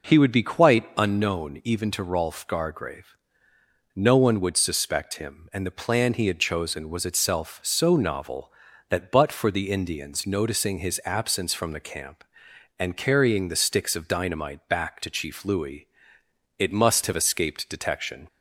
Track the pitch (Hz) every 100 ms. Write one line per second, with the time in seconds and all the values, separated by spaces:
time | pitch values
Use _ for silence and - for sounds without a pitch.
0 | - 156 135 120 101 - 165 113 - -
1 | 104 101 104 92 76 69 117 110 107 98
2 | 90 90 82 - - 85 80 78 64 76
3 | - _ _ _ _ _ _ _ _ -
4 | 107 131 127 107 90 - - 85 - 76
5 | - - 76 71 85 98 95 - - 120
6 | 123 120 104 85 - 85 85 80 78 87
7 | 90 - - 85 80 - - - 170 175
8 | 90 69 71 65 - _ - - _ 90
9 | - 123 156 - 110 98 98 98 87 78
10 | 71 71 98 98 110 - 107 92 92 -
11 | - 101 - - 87 - 85 73 - 78
12 | 69 76 - _ - - _ _ 90 -
13 | - 139 127 104 90 82 - 104 - 85
14 | 78 87 92 80 73 71 _ 87 80 -
15 | - - 76 - 95 95 71 71 _ _
16 | _ _ _ _ _ _ 95 104 113 -
17 | - 85 - - 80 - - 78 - 73
18 | - 64 - _